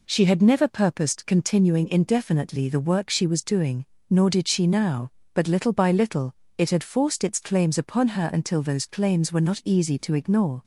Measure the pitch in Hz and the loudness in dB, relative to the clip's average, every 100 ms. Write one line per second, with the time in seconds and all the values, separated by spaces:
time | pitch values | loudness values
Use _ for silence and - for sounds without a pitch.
0 | - - 185 190 208 269 285 - 196 - | -6 2 2 6 4 4 0 0 -2 0
1 | 147 - - 180 - 208 185 165 165 175 | -4 -4 0 0 2 2 4 2 2 0
2 | 170 233 - 156 - 135 135 143 151 185 | 2 -2 0 -2 -2 -4 -2 -2 -2 -2
3 | 202 - 170 165 - 202 147 127 - - | -2 -2 -2 -2 -2 -2 -2 -4 -10 -20
4 | _ 185 190 185 170 - 175 202 208 123 | _ 2 4 2 -2 0 2 2 0 -2
5 | 123 - - - 165 180 240 202 185 185 | -6 -14 -6 -4 0 0 0 2 2 2
6 | 226 151 131 _ - - 170 170 - 247 | 0 -2 -6 _ -14 -4 0 0 -2 -2
7 | 294 - 185 - - 190 170 156 - 226 | -2 -2 -4 -4 -2 0 2 0 -4 -2
8 | 247 208 165 165 - 165 147 139 - - | 0 0 -2 -2 -2 -2 -2 -4 -4 -2
9 | 202 175 160 170 160 202 - 190 160 139 | 0 0 0 0 0 -2 0 0 0 -4
10 | - 151 139 214 180 131 | -2 -4 0 0 0 -4